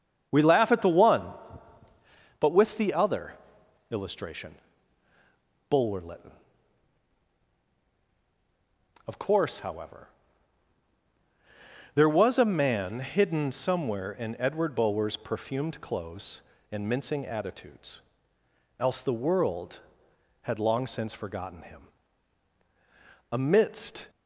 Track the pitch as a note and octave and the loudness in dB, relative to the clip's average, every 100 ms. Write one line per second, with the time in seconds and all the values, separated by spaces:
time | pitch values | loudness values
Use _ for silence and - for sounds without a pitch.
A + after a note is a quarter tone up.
0 | _ _ _ C#3+ D#3 F3+ A3 A#3 F#3+ E3 | _ _ _ 4 6 6 6 4 4 6
1 | A3+ C3 F2+ - - - - - - _ | 6 6 0 -14 -16 -20 -20 -20 -20 _
2 | _ - _ _ D3+ E3+ G#3+ - G#3 D#3 | _ -20 _ _ 4 6 4 2 -2 2
3 | G3 G#2+ D#2 - - _ _ _ _ A2+ | 0 0 -6 -16 -20 _ _ _ _ -6
4 | F#2+ - F2 D#2 D#2+ E2 _ _ _ _ | -6 -8 -10 -10 -14 -18 _ _ _ _
5 | _ _ _ _ _ _ _ C#3+ A#2 G2 | _ _ _ _ _ _ _ 2 2 -4
6 | E2+ E2 - - _ _ _ _ _ _ | -10 -16 -20 -20 _ _ _ _ _ _
7 | _ _ _ _ _ _ _ _ _ _ | _ _ _ _ _ _ _ _ _ _
8 | _ _ _ _ _ _ _ _ _ _ | _ _ _ _ _ _ _ _ _ _
9 | - - - G#3 D#3 - F#2+ E2 D#2+ - | -16 -10 2 2 2 -4 -10 -10 -14 -16
10 | - _ _ _ _ _ _ _ _ _ | -20 _ _ _ _ _ _ _ _ _
11 | _ _ _ _ _ - - - - - | _ _ _ _ _ -20 -20 -20 -2 4
12 | D#3 D#3 A3+ C4 A3+ E3+ C#3+ A2 F#2+ A#2 | 6 6 4 4 2 4 2 2 -2 -6
13 | C3 F#3+ G3 D#3+ C#3+ - - F3+ C#3 G2+ | -4 0 2 2 -2 -2 -2 -2 -2 -4
14 | F#2+ G2+ A2+ A2+ B2+ D#3 E3 A#2+ A2+ G#2 | -6 -6 -8 -2 -4 -2 -4 0 0 0
15 | G#2+ - - G#2+ - C3+ D#3+ - - G#2 | -2 -4 -6 -8 -6 -4 -4 -8 -8 -6
16 | E2 F2 - - _ _ _ G#2 G#2 B2 | -6 -12 -14 -14 _ _ _ -6 -4 -4
17 | - D3 A2 A2+ G2 - E2+ - - - | -4 -6 -4 -6 -8 -10 -20 -16 -16 -16
18 | _ _ _ _ _ _ _ - B2+ - | _ _ _ _ _ _ _ -4 -4 -2
19 | - A2+ C#3 F#3 C3 F2 F2 - - _ | -4 -2 -2 0 0 -4 -12 -18 -20 _
20 | _ _ _ _ - G#2 G#2+ A#2 B2+ - | _ _ _ _ -8 -2 0 0 -2 -6
21 | A2 - G#2 G2 F#2 F2 - D#2+ E2 _ | -8 -8 -10 -8 -10 -14 -20 -20 -20 _
22 | _ _ _ _ _ _ _ _ _ _ | _ _ _ _ _ _ _ _ _ _
23 | - - _ A#2+ C3+ G3 G#3 - - - | -20 -20 _ -4 2 2 2 -4 -10 -10
24 | - _ | -18 _